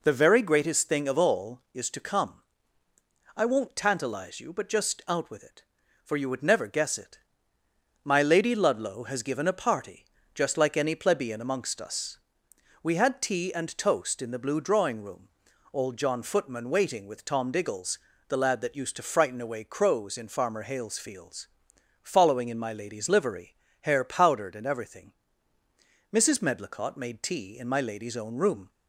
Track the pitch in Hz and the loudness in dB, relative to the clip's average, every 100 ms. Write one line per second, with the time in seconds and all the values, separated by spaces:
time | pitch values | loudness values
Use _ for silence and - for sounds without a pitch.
0 | 151 127 156 233 196 151 151 151 - 147 | 2 6 6 6 6 2 4 0 0 0
1 | 143 135 175 95 104 127 _ 127 120 - | 2 4 4 2 -2 -12 _ -8 -8 -8
2 | - 202 120 - _ _ _ _ _ _ | -2 -2 -2 -6 _ _ _ _ _ _
3 | _ _ _ - 233 269 247 - 202 190 | _ _ _ -4 0 2 0 0 0 0
4 | 131 101 90 - 131 180 - 214 - - | -2 -6 -10 -14 -10 -8 -2 0 0 -6
5 | - 175 160 104 - - _ _ _ _ | -4 -4 -4 -14 -16 -20 _ _ _ _
6 | - 147 135 127 151 214 107 151 147 - | -6 -4 -2 -2 2 2 2 -2 -2 -4
7 | - - _ _ _ _ _ _ _ _ | -10 -20 _ _ _ _ _ _ _ _
8 | 143 143 147 175 233 226 165 110 107 101 | 2 4 8 6 6 4 4 2 -4 -8
9 | 113 131 110 127 170 185 240 165 104 - | -6 -6 -4 -2 -2 0 0 0 -4 -20
10 | _ _ _ - 139 - 151 151 151 156 | _ _ _ -2 0 4 2 2 -2 0
11 | 190 156 120 107 123 131 - - 92 - | 2 2 0 -6 -4 -6 -6 -10 -8 -8
12 | - - _ _ _ _ _ _ 165 170 | -8 -14 _ _ _ _ _ _ -2 2
13 | 254 254 - 185 180 170 165 - 208 110 | 2 2 -2 -2 -2 -6 -8 0 0 0
14 | - - 117 123 131 151 151 214 165 110 | -2 -6 -6 -6 -2 -4 2 2 2 -2
15 | 101 87 98 _ _ _ _ 143 131 117 | -10 -14 _ _ _ _ _ -2 -2 0
16 | 139 123 113 202 143 120 120 180 180 117 | 0 0 0 -2 -2 -8 0 0 0 -4
17 | 98 107 - 139 127 156 160 98 90 - | -12 -14 -2 -2 0 -2 -4 -6 -8 -10
18 | _ _ _ 135 131 123 120 143 123 - | _ _ _ 0 0 0 -4 -6 -8 -8
19 | - 170 147 123 117 113 107 - 202 135 | 0 2 2 0 -8 -8 -10 2 2 2
20 | 101 123 113 - 123 110 117 135 110 - | -2 -12 -8 -2 -2 -4 -6 -8 -6 -10
21 | 123 95 82 - - _ _ _ _ _ | -12 -16 -16 -16 -18 _ _ _ _ _
22 | - 190 170 127 120 113 113 107 104 107 | 2 6 6 4 -2 -6 -6 -8 -10 -8
23 | 104 202 135 90 87 _ _ _ 156 139 | 2 2 2 -6 -14 _ _ _ 0 0
24 | 127 - 175 123 98 107 120 131 107 95 | 0 6 6 6 -4 -8 -6 -6 -8 -14
25 | 95 _ _ _ _ _ _ _ _ _ | -20 _ _ _ _ _ _ _ _ _
26 | _ 214 269 285 160 104 101 - 120 139 | _ 2 4 2 0 -2 -6 -6 -6 -6
27 | 123 110 - 170 95 120 123 135 123 104 | -10 -8 -6 -6 -8 -10 -2 -2 -2 -6
28 | 117 113 110 120 196 117 92 _ | -8 -8 -8 0 0 0 -10 _